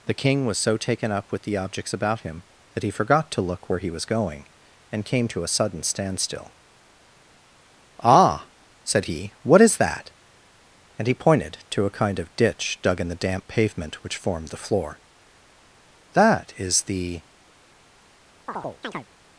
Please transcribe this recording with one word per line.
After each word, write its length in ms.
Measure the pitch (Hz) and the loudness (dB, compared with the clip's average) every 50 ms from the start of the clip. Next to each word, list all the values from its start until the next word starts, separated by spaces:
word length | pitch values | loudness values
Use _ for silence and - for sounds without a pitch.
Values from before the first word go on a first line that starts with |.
| _ | _
The 80 | - - | -4 -6
king 320 | - - 139 135 139 135 | 0 2 2 2 2 0
was 120 | 117 95 | -2 -2
so 200 | - - 113 110 | 0 0 0 0
taken 340 | 110 - - 117 - - 110 | 0 0 -2 -2 -2 -2 -2
up 200 | 104 98 - _ | -2 -4 -4 _
with 120 | - 98 - | -8 -6 -4
the 140 | 110 101 | -4 -4
objects 360 | 95 92 95 - - - - - | -4 -4 -4 -8 -10 -8 -8 -6
about 280 | 95 107 104 110 110 | -2 -2 -2 -2 -2
him 220 | - - 80 85 - _ _ _ _ _ _ | -6 -12 -12 -12 -16 _ _ _ _ _ _
that 100 | 113 - | -6 -6
he 80 | 104 | -4
forgot 400 | - - 107 117 143 160 156 - | -4 -4 2 4 4 2 2 -2
to 100 | - - | -4 -2
look 280 | 95 87 90 - - - | -2 -2 -4 -6 -4 -4
where 100 | 95 90 | -4 -2
he 120 | 98 87 | -2 -6
was 140 | 80 82 - | -6 -6 -4
going, 420 | - 113 113 107 85 76 71 71 - - _ - - _ _ _ _ | -2 -2 -2 -2 -2 -6 -10 -18 -20 -20 _ -20 -20 _ _ _ _
and 140 | - 107 104 | -8 -8 -4
came 220 | - - 123 117 | -2 0 0 0
to 160 | 113 - 92 85 | -2 -4 -6 -4
a 40 | |
sudden 360 | - - - 110 104 95 80 - | -4 0 0 -2 -2 -2 -6 -6
standstill. 680 | - - - 98 95 95 90 - - 78 - - - - _ _ _ _ _ _ _ _ _ _ _ _ _ _ _ _ _ _ _ _ _ _ _ _ _ - _ _ - | -6 -4 -4 -4 -6 -4 -4 -6 -6 -6 -12 -12 -18 -20 _ _ _ _ _ _ _ _ _ _ _ _ _ _ _ _ _ _ _ _ _ _ _ _ _ -20 _ _ 0
"Ah!" 480 | - 117 131 170 190 120 76 73 - - _ _ _ _ _ _ _ | 6 8 8 8 8 6 2 -2 -10 -16 _ _ _ _ _ _ _
said 220 | - - 104 90 | -2 -2 0 0
he, 280 | - 85 76 92 101 - _ - | -2 -8 -8 -8 -12 -14 _ 4
"what 180 | 117 156 196 | 6 8 10
is 160 | 226 220 - | 10 8 6
that?" 340 | - 104 82 - - - - _ _ _ _ _ _ _ _ _ _ _ _ _ _ _ _ _ | 2 0 0 0 -8 -12 -16 _ _ _ _ _ _ _ _ _ _ _ _ _ _ _ _ _
And 100 | - 107 | -4 -2
he 60 | 120 127 | -2 -2
pointed 460 | - - 165 160 113 78 78 - - - _ | 2 4 4 4 4 2 -4 -12 -18 -14 _
to 140 | - - 101 | -2 -2 -2
a 60 | 101 | -2
kind 280 | - - 113 104 95 90 | 0 0 -2 0 0 -4
of 160 | 85 - _ | -6 -8 _
ditch 460 | - 117 104 - - - - - - | 2 2 2 2 -2 -6 -8 -8 0
dug 180 | - 101 90 85 | 0 0 0 0
in 100 | 90 85 | -2 -6
the 60 | 87 | -4
damp 340 | 85 - 95 92 92 - | -4 -4 -4 -4 -4 -8
pavement 560 | - - 120 110 104 - - 80 76 - - - | -4 0 0 0 0 0 -6 -10 -10 -12 -14 -12
which 140 | 98 - | -12 -12
formed 320 | - - 110 90 80 80 71 | -6 -4 -4 -4 -4 -8 -12
the 140 | - - - | -14 -14 -4
floor. 380 | - 113 98 80 73 71 - _ _ _ _ _ _ _ _ _ _ _ _ _ _ _ _ _ _ _ _ _ _ - | -2 -2 -2 -2 -4 -12 -16 _ _ _ _ _ _ _ _ _ _ _ _ _ _ _ _ _ _ _ _ _ _ 2
"That 400 | 165 208 226 180 87 - - - | 4 4 4 4 0 -4 -12 -10
is 260 | - 101 92 87 - - | -8 -4 -2 -2 -2 -2
the 400 | - 98 92 90 87 87 85 - _ _ _ _ _ _ _ _ _ _ _ _ _ _ _ _ _ _ _ _ _ _ _ _ - 180 196 135 139 92 - - 233 - 156 117 _ _ _ _ _ _ | -2 -4 -4 -4 -6 -8 -10 -12 _ _ _ _ _ _ _ _ _ _ _ _ _ _ _ _ _ _ _ _ _ _ _ _ -12 -12 -10 -10 -10 -12 -12 -14 -10 -10 -10 -14 _ _ _ _ _ _